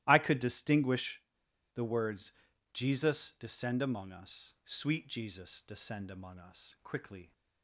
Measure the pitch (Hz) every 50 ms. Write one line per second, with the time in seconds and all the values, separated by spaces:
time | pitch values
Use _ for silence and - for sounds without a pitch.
0 | _ - 143 156 - - 151 127 120 123 - - - - 147 151 139 123 127 123
1 | - - - - _ _ _ _ _ _ _ _ _ _ _ - 120 113 113 117
2 | 110 110 104 92 - - - - _ _ _ _ _ _ - - 120 135 135 127
3 | 147 156 143 - - - - _ - 110 - - - 123 120 123 139 135 123 101
4 | 95 95 92 90 98 - - - - - - _ _ - - - - 143 156 165
5 | - - - 120 113 104 87 95 90 - - - _ - 104 - - - 113 101
6 | 98 95 95 92 95 92 90 90 87 85 - - - - - _ _ - - 131
7 | - - 101 92 85 - _ _ _ _ _ _